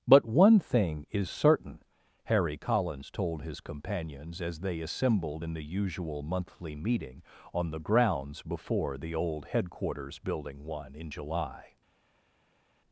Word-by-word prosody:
"But 135 Hz, -2 st, +10 dB
one 190 Hz, -, +9 dB
thing 85 Hz, -, 0 dB
is 100 Hz, -4 st, -1 dB
certain," -, -, +3 dB, 0.4 s
Harry -, -, +2 dB
Collins 70 Hz, -, -1 dB
told 85 Hz, -3 st, -2 dB
his 80 Hz, -1 st, -7 dB
companions 80 Hz, 0 st, -7 dB
as 85 Hz, -2 st, -4 dB
they 90 Hz, -3 st, -2 dB
assembled 80 Hz, -, 0 dB
in 80 Hz, 0 st, -4 dB
the 80 Hz, -, -6 dB
usual 85 Hz, -2 st, -3 dB
monthly 85 Hz, -1 st, -5 dB
meeting 80 Hz, -, -2 dB, 0.3 s
on 85 Hz, -2 st, 0 dB
the 80 Hz, 0 st, -6 dB
grounds 85 Hz, -, +2 dB
before 70 Hz, -1 st, -2 dB
the 80 Hz, +4 st, -6 dB
old 80 Hz, -3 st, -2 dB
headquarters 70 Hz, -5 st, -3 dB
building 70 Hz, +1 st, -6 dB
one 75 Hz, -3 st, -8 dB
in 80 Hz, +1 st, -10 dB
July. 75 Hz, 0 st, -6 dB
80 Hz, 135 wpm, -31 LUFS, 75-90 Hz, 0.4 s, But